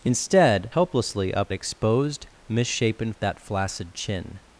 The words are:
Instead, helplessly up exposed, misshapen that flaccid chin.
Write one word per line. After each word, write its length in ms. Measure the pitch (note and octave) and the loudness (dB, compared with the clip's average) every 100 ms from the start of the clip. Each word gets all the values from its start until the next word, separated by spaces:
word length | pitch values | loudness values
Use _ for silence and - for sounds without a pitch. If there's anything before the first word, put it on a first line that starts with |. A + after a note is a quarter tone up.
Instead, 680 | B2 B2 - F#3+ D3+ G2 F#2 | 0 -2 4 6 6 4 0
helplessly 640 | D#3+ F3+ C3 - G#2+ F#2+ | 0 2 0 -2 -2 -2
up 200 | - G2+ | -2 -2
exposed, 760 | F#2+ - - A2 A#2 D3 C#3+ - - - | -4 -8 -2 2 2 0 -6 -14 -20 -4
misshapen 640 | A2 A#2+ - A2+ A2 A2+ G#2+ | -2 0 0 0 0 -6 -2
that 200 | G2+ - | -4 -4
flaccid 540 | - G2+ G2 - F2 | -6 -4 -2 -6 -12
chin. 460 | - - F#2+ - G2 - | -10 -6 -6 -8 -16 -20